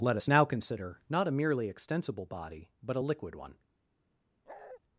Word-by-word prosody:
Let 120 -2 +3
us 105 +6 +1
now 145 +1 +8
consider, 110 -9 -3
not 180 +6 +2
a - - 0
merely 140 -6 +1
extensible 155 - -3
body, 80 -1 -12
but 130 - -4
a 130 - 0
liquid 150 +3 -4
one. - - -15
130 Hz, 155 wpm, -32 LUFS, 95-150 Hz, -, now